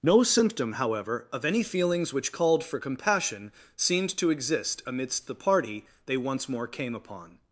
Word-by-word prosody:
No 195 - +7
symptom, 220 - +3
however, 115 0 -3
of - - -5
any 215 +10 +3
feelings 175 -6 0
which 135 0 -2
called 165 -2 +3
for 160 - -6
compassion 135 - -1 0.2
seemed 185 +1 +2
to 175 - +2
exist 155 0 0
amidst 130 0 -3
the - - -8
party 165 - 0 0.2
they 130 0 0
once 135 +1 -3
more 120 -2 -4
came 125 -5 -6
upon. 110 - -15
145 Hz, 170 wpm, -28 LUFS, 125-180 Hz, 0.2 s, No